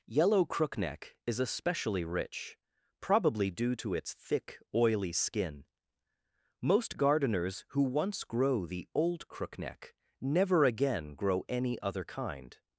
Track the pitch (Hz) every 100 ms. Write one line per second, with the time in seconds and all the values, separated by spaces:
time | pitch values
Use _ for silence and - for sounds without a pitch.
0 | - 117 180 208 175 - 156 - 82 67
1 | - _ - 110 131 - 170 170 - 95
2 | 85 87 - - - - _ _ _ _
3 | - 214 170 107 98 87 120 123 107 85
4 | - - - 143 - - _ 113 117 107
5 | 92 85 - 107 87 73 - _ _ _
6 | _ _ _ _ _ _ 131 208 - -
7 | 139 151 135 98 90 92 - 139 135 135
8 | 196 - - 117 135 123 85 90 - 139
9 | 170 170 - - 90 - 73 - - _
10 | _ _ 131 156 185 180 139 110 139 101
11 | 76 73 98 92 - 123 127 120 101 92
12 | 85 - 117 71 64 - _